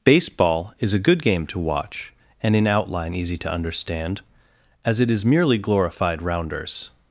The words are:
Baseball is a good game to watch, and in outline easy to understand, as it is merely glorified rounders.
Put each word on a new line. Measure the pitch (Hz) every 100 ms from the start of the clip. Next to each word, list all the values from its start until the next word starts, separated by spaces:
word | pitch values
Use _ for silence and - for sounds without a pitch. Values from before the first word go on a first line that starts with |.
Baseball | - 156 - - 87 82 92 _
is | 107
a | 101
good | 101 175
game | 135 90
to | 78 92
watch, | 80 73 - - - _ _ _
and | 113
in | 107
outline | 107 104 95 90 82
easy | 90 87 85
to | 80
understand, | 85 82 - - 82 82 98 _ _ _ _ _ _
as | 117 113
it | 120
is | 110
merely | 107 156 165 113
glorified | 98 101 87 - 90 82
rounders. | 87 85 80 78 - - - _ _